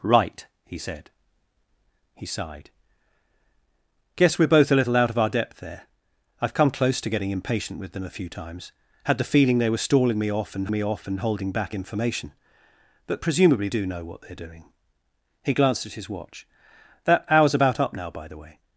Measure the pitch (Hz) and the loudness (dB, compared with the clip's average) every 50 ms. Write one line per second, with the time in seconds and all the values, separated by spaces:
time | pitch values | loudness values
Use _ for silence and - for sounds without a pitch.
0 | - 101 120 117 95 - _ - - _ _ _ _ _ 90 82 - - 82 73 | 4 6 4 4 4 2 _ -18 -20 _ _ _ _ _ -14 -12 -10 -10 -10 -12
1 | - - _ _ _ _ _ _ _ _ _ _ _ _ _ _ _ _ _ _ | -14 -20 _ _ _ _ _ _ _ _ _ _ _ _ _ _ _ _ _ _
2 | _ _ _ - - - - - 87 80 76 78 - - _ _ _ _ _ _ | _ _ _ -14 -12 -10 -8 -8 -8 -8 -10 -16 -18 -20 _ _ _ _ _ _
3 | _ _ _ _ _ _ _ _ _ _ _ _ _ _ _ _ _ _ _ _ | _ _ _ _ _ _ _ _ _ _ _ _ _ _ _ _ _ _ _ _
4 | _ _ _ - 180 165 - - 165 143 165 156 147 - 139 135 127 120 120 123 | _ _ _ 4 4 4 6 2 4 6 6 6 6 6 4 2 2 2 2 2
5 | 123 117 101 120 110 110 107 117 113 - - - - 82 85 92 - _ _ _ | 2 2 2 0 0 2 0 -2 -4 -4 -10 -16 -14 -14 -14 -16 -18 _ _ _
6 | _ _ _ _ _ _ _ _ - 110 - - 151 139 143 - 131 127 127 - | _ _ _ _ _ _ _ _ -6 -4 2 2 2 2 2 0 0 0 0 -2
7 | - 110 98 104 98 98 98 95 - - 117 107 - - 98 - 98 90 - 95 | -4 -4 -4 -2 -2 -2 -4 -4 -4 -2 -4 -4 -4 -6 -10 -10 -12 -12 -10 -12
8 | 92 87 - - 92 85 - - 82 82 85 90 - - _ _ _ _ _ _ | -12 -10 -10 -10 -12 -10 -10 -12 -12 -12 -12 -14 -16 -18 _ _ _ _ _ _
9 | _ - 135 107 131 - - 147 139 127 123 120 117 113 113 110 - - 143 135 | _ -2 -2 -2 -2 2 4 4 4 6 4 2 2 0 0 -2 0 2 2 4
10 | 127 123 110 107 107 107 104 107 101 - - 98 98 98 107 107 104 104 107 - | 4 2 0 0 -2 -2 -4 -4 -6 -6 -6 -8 -4 -4 -2 -2 -2 -2 -4 -6
11 | - - 98 95 113 113 107 98 101 98 92 113 101 - - 95 92 - - 104 | -6 -8 -6 -4 -2 -2 -2 -2 -4 -4 -4 -4 -4 -4 -6 -8 -8 -8 -6 -4
12 | 117 120 113 - - - _ _ _ _ _ _ _ _ _ _ _ _ _ _ | -4 -2 -4 -6 -10 -12 _ _ _ _ _ _ _ _ _ _ _ _ _ _
13 | _ - - - - 170 143 147 190 175 139 104 101 101 - 110 98 92 90 87 | _ -8 -8 -4 -4 -4 2 6 6 6 6 4 0 -4 -4 -4 -4 -4 -6 -8
14 | 85 85 - - - - 87 - 85 85 82 85 80 _ _ _ _ _ _ _ | -10 -12 -14 -16 -16 -16 -14 -14 -14 -16 -16 -20 -20 _ _ _ _ _ _ _
15 | _ _ _ _ _ _ _ _ _ 143 127 135 139 131 120 - - 107 - 110 | _ _ _ _ _ _ _ _ _ -2 2 2 2 2 2 -2 -6 -10 -12 -14
16 | 95 101 104 87 - _ - - - _ _ _ _ _ _ - _ _ _ _ | -12 -10 -10 -12 -12 _ -18 -20 -20 _ _ _ _ _ _ -20 _ _ _ _
17 | _ - 170 - - - 156 156 156 143 143 127 135 131 - - 143 - - 98 | _ 2 2 2 2 4 6 6 6 6 4 4 2 2 2 0 -4 -4 -4 -10
18 | 87 85 - 82 78 78 80 78 78 78 78 _ _ _ _ | -10 -10 -12 -12 -14 -14 -14 -16 -16 -20 -20 _ _ _ _